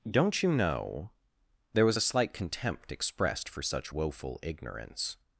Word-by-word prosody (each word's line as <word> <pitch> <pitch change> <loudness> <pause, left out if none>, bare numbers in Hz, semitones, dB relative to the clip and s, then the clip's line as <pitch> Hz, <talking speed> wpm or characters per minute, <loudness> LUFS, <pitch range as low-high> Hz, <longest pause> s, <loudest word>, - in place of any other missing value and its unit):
"Don't 200 +3 +4
you 185 - +5
know?" 85 - 0 0.6
There 110 - +7
was 110 0 +5
a 115 - +2
slight 120 +1 +4
contempt 90 -6 -4
expressed - - -1
for - - -10
such - - -2
woeful 75 -4 -4
ignorance. 80 -2 -5
105 Hz, 145 wpm, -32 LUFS, 80-125 Hz, 0.6 s, There